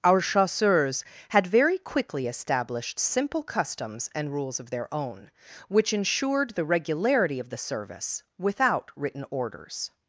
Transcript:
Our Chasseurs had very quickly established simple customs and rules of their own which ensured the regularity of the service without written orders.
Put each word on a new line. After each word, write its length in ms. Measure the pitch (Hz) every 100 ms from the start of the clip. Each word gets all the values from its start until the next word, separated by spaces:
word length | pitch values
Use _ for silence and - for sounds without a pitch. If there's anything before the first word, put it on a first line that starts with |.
Our 160 | 175 185
Chasseurs 840 | 175 202 190 - 208 175 139 131 - - -
had 160 | 208
very 320 | 180 220 302 370
quickly 500 | - 294 - 147 123
established 720 | - - 131 120 120 - -
simple 460 | - 247 285 226
customs 680 | - - 156 - 113 110 -
and 180 | 156 151
rules 260 | 143 135 127
of 120 | 120
their 220 | 123 117
own 360 | 151 135 95 - _ - - -
which 240 | 208 214
ensured 600 | 208 196 - 269 277 269
the 120 | 202
regularity 720 | 156 175 156 156 226 269 175 131
of 120 | 123
the 80 | 123
service 680 | - 117 101 92 - - _ -
without 540 | 190 202 254 156 - -
written 300 | 143 139 139
orders. 600 | 135 120 - 78 - - _